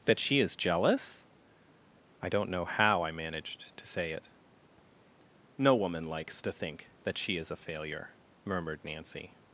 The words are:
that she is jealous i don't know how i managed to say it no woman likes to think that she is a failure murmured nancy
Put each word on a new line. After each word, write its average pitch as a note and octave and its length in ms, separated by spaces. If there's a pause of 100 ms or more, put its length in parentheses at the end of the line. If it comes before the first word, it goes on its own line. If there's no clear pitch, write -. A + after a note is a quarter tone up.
that A2+ 140
she C#3 200
is G2+ 160
jealous G2 720 (960)
i F#2 60
don't G2+ 200
know F2+ 160
how G#2+ 380
i D#2+ 80
managed D#2+ 680
to - 80
say E2+ 280
it - 180 (1300)
no C3+ 160
woman F2 320
likes D#2+ 360
to G2 120
think - 380 (120)
that F#2 140
she - 180
is E2 160
a - 60
failure D#2 600 (280)
murmured E2 360
nancy - 540 (180)